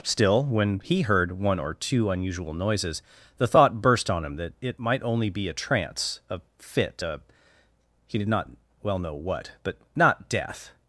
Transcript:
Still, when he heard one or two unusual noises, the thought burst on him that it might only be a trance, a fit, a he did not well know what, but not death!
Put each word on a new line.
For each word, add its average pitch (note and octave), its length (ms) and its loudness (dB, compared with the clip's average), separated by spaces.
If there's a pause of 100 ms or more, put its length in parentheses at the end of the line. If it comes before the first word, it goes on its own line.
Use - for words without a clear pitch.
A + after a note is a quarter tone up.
Still, A2 400 4
when G#2 360 2
he F#3 220 0
heard F#2+ 320 2
one F#2+ 260 0
or D2+ 140 -4
two A2+ 360 -2
unusual F#2 440 -4
noises, F2+ 480 -2 (360)
the B2 100 0
thought B2+ 340 6
burst A#2+ 280 4
on E2+ 160 0
him C#2+ 120 -8
that E2+ 240 -8
it B2+ 200 -8
might A#2+ 240 -2
only A#2 260 0
be F#2+ 200 -4
a D#2+ 40 -6
trance, - 760 -4
a F2+ 120 -6 (180)
fit, - 440 -4
a D#2 200 -6 (880)
he - 100 -4
did G2+ 100 -2
not G#2 220 -2 (340)
well G2 160 0
know E2 160 -4
what, D#2+ 360 -4 (120)
but - 140 -4 (180)
not - 340 2
death! - 420 -4 (180)